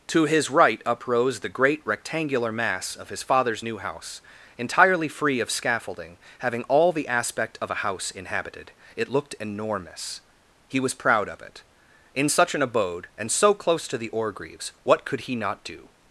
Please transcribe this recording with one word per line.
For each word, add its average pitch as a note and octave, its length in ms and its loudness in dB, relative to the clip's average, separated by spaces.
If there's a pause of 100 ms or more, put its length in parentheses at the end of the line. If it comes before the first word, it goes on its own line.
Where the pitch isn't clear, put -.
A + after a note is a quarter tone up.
To E3 180 4
his D3 240 2
right C3 360 6
uprose A#2+ 540 0
the G#2 100 -6
great C3+ 360 2
rectangular B2 640 -2
mass A2 440 -4
of F#2+ 140 -16
his G2+ 140 -10
father's B2 400 0
new A2+ 160 -6
house, F2 440 -10 (360)
entirely D#3+ 500 4
free C#3 320 0
of G#2+ 120 0
scaffolding, F2+ 680 -4 (220)
having A#2+ 240 -2
all E3 280 6
the D#3+ 160 -4
aspect A#2 540 -2
of G#2 80 -4
a - 120 -4
house G2 280 -4
inhabited. F#2 600 -8 (240)
It A2+ 140 -4
looked C3+ 260 -2
enormous. G#2 840 -6 (460)
He C3+ 120 -2
was B2+ 140 0
proud G#2+ 360 2
of D#2+ 120 -14
it. - 220 -18 (520)
In C#3+ 120 2
such F3 300 2
an D3+ 60 0
abode, G#2 460 -2 (100)
and G#2+ 140 -6
so G#3 220 6
close E3+ 360 0
to C3+ 80 -4
the A2+ 120 -8
Orgreaves, G2+ 640 -6 (120)
what D3 220 4
could C3+ 160 -4
he B2+ 140 -6
not G#2+ 280 -6
do? - 260 -16 (220)